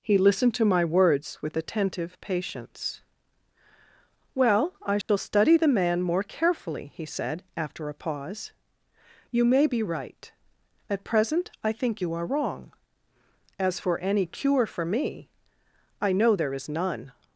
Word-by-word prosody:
He 205 -2 +4
listened 200 +5 +5
to 230 -3 +3
my 180 -4 +4
words 170 -4 +3
with 155 - -5
attentive 180 0 -3
patience. 180 -1 -5 1.3
"Well, 260 - +3
I 200 0 0
shall 205 0 +1
study 210 +14 +5
the 325 -1 +2
man 180 -9 +3
more 180 +2 +1
carefully," 200 - -2
he 160 - -7
said, 155 +2 -5
after 155 -1 -5
a 150 - -5
pause; 155 +7 -7 0.8
"You 240 -1 +2
may 260 +5 +5
be 240 -6 0
right. 160 - -7 0.6
At 200 -1 -3
present 230 +11 +1
I 215 0 +1
think 225 -4 -3
you 175 -3 -2
are 170 0 -3
wrong. 290 +2 -3 0.8
As 185 -1 0
for 175 -2 -1
any 195 0 +1
cure 275 - +1
for 170 - -4
me, 215 - -3 0.7
I 200 -2 +1
know 215 +2 +4
there 145 -5 -1
is 135 +2 -6
none. 160 -4 -3
195 Hz, 150 wpm, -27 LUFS, 170-225 Hz, 1.3 s, listened